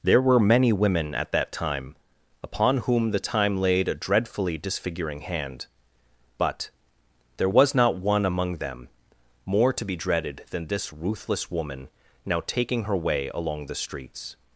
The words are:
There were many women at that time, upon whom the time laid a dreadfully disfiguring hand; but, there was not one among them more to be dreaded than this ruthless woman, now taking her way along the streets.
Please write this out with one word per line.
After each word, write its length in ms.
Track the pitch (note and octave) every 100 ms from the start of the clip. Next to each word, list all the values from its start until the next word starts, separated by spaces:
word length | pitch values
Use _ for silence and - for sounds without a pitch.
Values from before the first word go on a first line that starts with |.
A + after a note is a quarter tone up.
There 180 | F2+ A#2
were 180 | C3 B2+
many 340 | G#2 A#2+ B2+
women 400 | G2 G2+ F2 D2+
at 180 | C2 D#2
that 200 | D#2+ C#2+
time, 440 | - D#2+ C#2 C2 - _ _ _ _
upon 360 | - - A2+ C3+
whom 320 | A#2 A#2+ A2+
the 80 | G2+
time 400 | - A2 G#2 F#2+
laid 280 | F#2+ F#2 F#2
a 80 |
dreadfully 640 | D#2 - G2+ A#2+ - F#2 D#2+
disfiguring 640 | F#2+ - F#2 F2 D#2+ D2
hand; 460 | - E2 C#2 C2 - _ _ _ _ _ _ _
but, 340 | D#2 - - _ _ _ _ _ _ -
there 120 | F#2+
was 280 | A2 C#3
not 220 | C3+ A#2+ F#2
one 280 | F#2+ G#2
among 320 | G2 F2+ F2+ E2
them 320 | C#2+ B1+ B1 _ _ _ _ _
more 280 | - G2 B2
to 100 | B2
be 120 | G2+
dreaded 480 | F2+ F#2 E2+ D2+ C#2+ -
than 160 | F2 D#2+
this 260 | G2+ -
ruthless 580 | D2+ E2+ A2 - G2+ -
woman, 380 | E2+ D#2 C2+ C2+ _ _ _ G2
now 160 | E2+ -
taking 380 | - A#2+ A#2+
her 140 | G#2 G2
way 340 | D#2+ D2 C#2
along 340 | - D#2+ D2+ C#2
the 80 |
streets. 600 | C#2+ - C#2+ B1+ - - - _